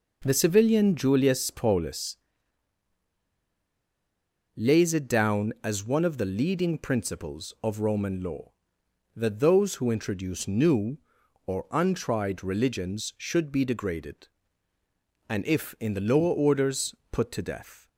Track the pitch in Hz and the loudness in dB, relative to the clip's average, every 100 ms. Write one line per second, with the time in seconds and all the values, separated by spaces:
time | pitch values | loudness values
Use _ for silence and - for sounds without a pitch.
0 | _ _ 131 135 175 196 226 220 202 156 | _ _ -2 2 4 6 6 4 4 4
1 | 131 135 135 131 - - 117 92 76 - | 4 4 4 2 -4 -2 2 2 0 -8
2 | - - _ _ _ _ _ _ _ _ | -10 -12 _ _ _ _ _ _ _ _
3 | _ _ _ _ _ _ _ _ _ _ | _ _ _ _ _ _ _ _ _ _
4 | _ _ _ _ _ - 113 160 170 160 | _ _ _ _ _ -4 4 4 4 0
5 | 127 117 107 104 107 - 110 104 107 143 | 0 2 4 2 -2 -4 -6 -6 -2 0
6 | 170 135 95 95 156 185 175 156 - 127 | 0 -2 -4 0 -2 0 -2 -2 -2 -2
7 | - 85 78 73 95 - 110 104 107 104 | -2 -8 -10 -10 -14 -6 -6 -2 -2 0
8 | 101 92 90 69 - _ _ _ _ _ | -2 -4 -6 -8 -14 _ _ _ _ _
9 | _ - 113 104 147 185 202 - 120 110 | _ -4 -4 2 4 4 2 -2 -2 -2
10 | - 95 92 87 - 101 165 123 104 147 | -4 -6 -6 -6 -4 2 4 4 0 -8
11 | _ _ _ _ - 95 - 147 185 180 | _ _ _ _ -6 -6 -4 0 0 0
12 | - 113 101 95 95 98 131 110 90 104 | -2 -2 -2 -4 -2 0 0 -2 -6 -6
13 | - _ - 170 151 139 127 110 98 82 | -10 _ -2 -2 0 -2 -2 -2 -4 -6
14 | 71 - - _ _ _ _ _ _ _ | -8 -16 -20 _ _ _ _ _ _ _
15 | _ _ _ 107 98 156 - - 110 98 | _ _ _ -4 0 -2 -2 -8 -6 -2
16 | 104 143 170 151 147 139 135 131 - - | 2 2 2 2 2 2 0 -2 -8 -10
17 | _ - 120 - 87 64 - - _ | _ -4 -4 -4 -6 -8 -14 -20 _